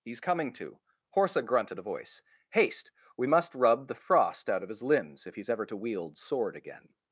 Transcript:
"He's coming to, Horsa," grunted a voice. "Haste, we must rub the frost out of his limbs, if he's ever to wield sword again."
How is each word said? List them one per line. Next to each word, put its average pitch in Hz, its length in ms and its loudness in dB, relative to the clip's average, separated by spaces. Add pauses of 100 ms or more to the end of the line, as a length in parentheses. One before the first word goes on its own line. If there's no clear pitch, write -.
"He's 120 160 -12
coming 170 360 -2
to, - 260 -12 (300)
Horsa," 185 360 2
grunted 107 320 0
a 92 40 -10
voice. 90 420 -8 (280)
"Haste, - 420 0 (240)
we 127 100 0
must 165 260 2
rub 127 360 4
the - 100 -6
frost 120 500 2
out 95 140 0
of 92 60 -10
his 90 120 -10
limbs, 117 460 0
if 87 80 -14
he's 104 160 -8
ever 110 160 -2
to 107 100 -8
wield 98 440 -6
sword 113 340 -2
again." - 400 -16 (180)